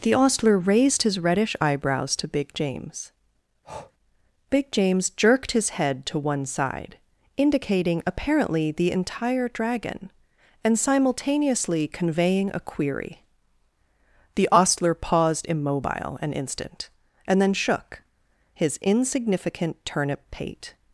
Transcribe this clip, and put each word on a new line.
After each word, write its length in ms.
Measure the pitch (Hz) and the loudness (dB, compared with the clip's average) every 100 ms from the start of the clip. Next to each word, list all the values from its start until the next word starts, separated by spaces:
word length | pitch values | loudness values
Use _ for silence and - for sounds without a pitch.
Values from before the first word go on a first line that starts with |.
The 140 | 226 | 2
ostler 420 | 220 269 - 220 196 | 4 4 4 4 4
raised 460 | 180 214 277 - | 4 4 4 2
his 160 | 220 190 | 0 0
reddish 360 | 170 180 220 - | 0 2 0 0
eyebrows 540 | 156 143 143 131 139 - | 0 0 -2 -2 -2 -4
to 100 | 156 | -2
Big 280 | 147 143 | -4 -4
James. 560 | - 147 123 - - - _ _ _ _ _ - - - _ _ _ _ _ _ | -4 -4 -4 -10 -14 -16 _ _ _ _ _ -18 -18 -18 _ _ _ _ _ _
Big 240 | 277 277 | 0 0
James 380 | - 190 185 180 | 0 2 2 -2
jerked 420 | - 214 262 - | 2 4 4 2
his 180 | 226 - | -2 -2
head 360 | - 147 135 - | -2 -2 -2 -4
to 120 | 156 | -4
one 280 | 147 143 135 | -2 -2 -4
side, 500 | - 135 - - - _ _ _ - | -4 -4 -4 -12 -20 _ _ _ 0
indicating 680 | 294 285 - 190 180 170 185 | 2 2 0 0 2 0 -2
apparently 680 | - - 302 - 160 156 | -4 0 2 2 0 -2
the 200 | 151 175 | 0 0
entire 580 | 185 175 - 240 254 247 | 0 -4 -4 -4 -2 -4
Dragon, 600 | - 226 240 - - 190 _ _ _ _ _ | -4 -4 -4 -6 -10 -14 _ _ _ _ _
and 140 | 220 226 | 2 2
simultaneously 1080 | - 277 262 247 - 294 294 240 - 165 151 | 4 4 4 2 -2 2 2 0 0 -2 -2
conveying 640 | - 170 160 175 190 196 | -2 0 2 2 2 0
a 60 | - | -4
query. 640 | - - 143 135 - - _ _ _ _ _ _ _ _ _ _ _ - | -8 -4 -2 -4 -8 -14 _ _ _ _ _ _ _ _ _ _ _ 0
The 120 | 185 | 4
ostler 440 | 170 185 - 175 | 4 4 2 0
paused 500 | 165 - 170 160 156 - | -2 0 2 2 0 -2
immobile 680 | 160 143 143 - - 71 - | -2 0 -2 -4 -6 -8 -6
an 120 | 151 | -6
instant 580 | 143 135 - - - - _ _ _ - | -6 -6 -8 -12 -12 -18 _ _ _ 0
and 160 | 190 | 2
then 100 | 196 | 2
shook 500 | 196 - 208 - - _ _ _ _ _ | 2 -2 -2 -4 -20 _ _ _ _ _
his 240 | - 160 - | -4 -2 0
insignificant 1000 | 190 214 254 277 226 180 170 - 165 - | 2 2 2 -2 -2 -2 -4 -4 -6 -6
turnip 460 | - - 143 143 _ | -6 -4 -2 -4 _
pate. 460 | - - - - _ _ | -10 -10 -10 -18 _ _